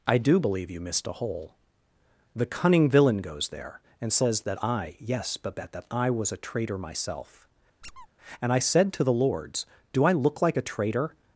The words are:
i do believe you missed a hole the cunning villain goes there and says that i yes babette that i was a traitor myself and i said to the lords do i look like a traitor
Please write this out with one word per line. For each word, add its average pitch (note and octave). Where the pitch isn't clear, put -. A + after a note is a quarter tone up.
i A#2
do C#3
believe F#2+
you E2+
missed F2
a -
hole E2+
the A#2
cunning E3+
villain B2+
goes D2+
there -
and A2+
says A#2
that G2
i G#2+
yes A2+
babette -
that F2+
i B2
was A2
a F#2+
traitor G#2+
myself D#2+
and A#2+
i B2+
said F#3
to D3
the B2+
lords G#2+
do C3+
i F3+
look D3
like E3
a C3
traitor A2